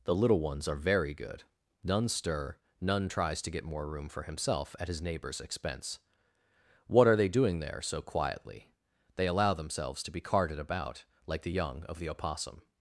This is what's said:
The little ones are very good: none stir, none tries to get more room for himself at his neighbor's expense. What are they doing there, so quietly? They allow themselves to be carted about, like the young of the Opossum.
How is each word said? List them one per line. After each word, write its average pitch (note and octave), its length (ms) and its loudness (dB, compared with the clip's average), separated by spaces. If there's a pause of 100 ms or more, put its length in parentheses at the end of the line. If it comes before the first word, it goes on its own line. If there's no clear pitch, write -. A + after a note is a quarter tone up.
The F2+ 120 2
little G#2+ 240 6
ones D2 280 -2
are D2+ 80 -2
very D#2 380 2
good: - 300 -10 (400)
none G#2+ 260 2
stir, D2 480 -2 (220)
none G2 280 2
tries E2+ 360 0
to E2+ 100 -6
get D#2+ 140 -4
more D2+ 220 -4
room D2+ 200 -6
for - 160 -8
himself - 560 -4
at F2+ 80 -4
his E2 140 -4
neighbor's D#2+ 400 -6
expense. - 580 -8 (880)
What A#2 200 8
are A2+ 100 8
they G2+ 120 6
doing F#2+ 300 4
there, C#2+ 220 -6
so - 200 -4
quietly? A1+ 720 -6 (440)
They F#2 100 2
allow G2 260 4
themselves D2+ 500 -6
to - 80 -8
be E2 100 -6
carted E2+ 380 2
about, D2 460 -6 (220)
like D#2+ 160 -4
the F2+ 80 -4
young D#2+ 360 -2
of E2 140 -10
the E2 100 -6
Opossum. - 540 -6 (180)